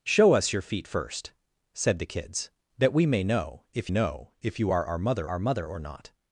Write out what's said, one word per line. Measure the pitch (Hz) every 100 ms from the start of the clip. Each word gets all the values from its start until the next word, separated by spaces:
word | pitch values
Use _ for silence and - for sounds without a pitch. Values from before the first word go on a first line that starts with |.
"Show | - - 214
us | 123 -
your | 101
feet | - 101 -
first," | 90 65 - - _ _ _ _
said | - - 90
the |
kids, | - - - - - _ _ -
"that | 131
we | 147
may | 165 113
know | 92 113 73 65 _
if | 120 -
know | 98 98 67 - _
if | 117 -
you | 101
are | 87 82
our | 85
mother | 104 127 78
our | 90
mother | 110 120 80
or | 87
not." | 73 69 - _ _